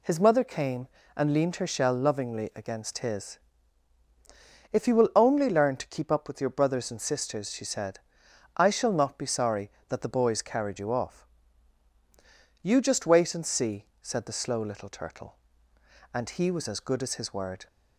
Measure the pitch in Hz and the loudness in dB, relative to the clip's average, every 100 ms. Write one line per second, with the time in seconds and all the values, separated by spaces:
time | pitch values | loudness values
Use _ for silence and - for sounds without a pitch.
0 | - 165 214 233 - - 139 123 131 _ | -4 4 6 4 0 -4 -4 -4 -10 _
1 | _ - 147 151 170 - 180 - 127 127 | _ -2 2 2 0 -2 -6 0 0 4
2 | 139 135 123 113 107 - 113 113 110 - | 2 0 -4 -4 -6 -8 -10 -8 -8 -6
3 | 123 104 - - _ _ _ _ _ _ | -6 -6 -8 -18 _ _ _ _ _ _
4 | _ _ - - - - _ 214 - 226 | _ _ -20 -20 -20 -20 _ 0 4 6
5 | 220 202 240 285 277 165 143 135 - - | 6 8 6 4 2 4 2 0 -8 -8
6 | 151 151 - 135 135 - 139 127 - 110 | -2 -2 -2 -4 -4 2 2 2 -6 -8
7 | - 143 - 110 101 - 101 - 98 - | -6 -6 -4 -8 -8 -10 -8 -6 -8 -10
8 | _ _ _ - _ - 185 202 240 175 | _ _ _ -20 _ 2 2 2 0 2
9 | 139 - 139 - 120 104 101 _ _ 127 | 0 -2 -6 0 0 0 -4 _ _ -6
10 | 123 131 123 110 - 117 104 98 101 123 | -2 0 2 0 -4 -4 -4 -6 -2 -2
11 | 98 - _ _ _ _ _ _ _ _ | -4 -10 _ _ _ _ _ _ _ _
12 | _ _ _ _ _ _ 175 254 269 247 | _ _ _ _ _ _ 2 2 4 0
13 | - 170 175 170 160 - 120 101 _ _ | 6 6 6 -4 -6 -2 -2 -4 _ _
14 | - 127 113 - - 117 107 101 101 - | -6 -6 -6 -8 -4 -4 -4 -8 -14 -12
15 | 80 - - _ _ _ _ _ _ - | -12 -12 -20 _ _ _ _ _ _ -20
16 | - 123 117 - 175 175 120 101 - 127 | -10 -8 -8 -2 -2 -2 -6 -10 -4 -4
17 | 127 - 113 98 95 92 - _ _ | -4 -6 -8 -6 -8 -10 -16 _ _